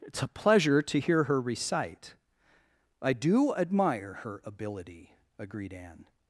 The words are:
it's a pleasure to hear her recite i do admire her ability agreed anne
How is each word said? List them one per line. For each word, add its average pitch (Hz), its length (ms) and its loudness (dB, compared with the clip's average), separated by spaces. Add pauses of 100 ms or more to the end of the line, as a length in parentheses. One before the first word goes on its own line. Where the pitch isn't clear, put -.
it's - 220 -8
a 131 40 -4
pleasure 156 540 4
to 151 180 0
hear 160 280 4
her 135 160 0
recite 120 720 -6 (880)
i 135 100 0
do 175 460 2
admire 165 680 0
her 101 220 -10
ability 98 720 -10 (240)
agreed 101 340 -10
anne 90 340 -18 (240)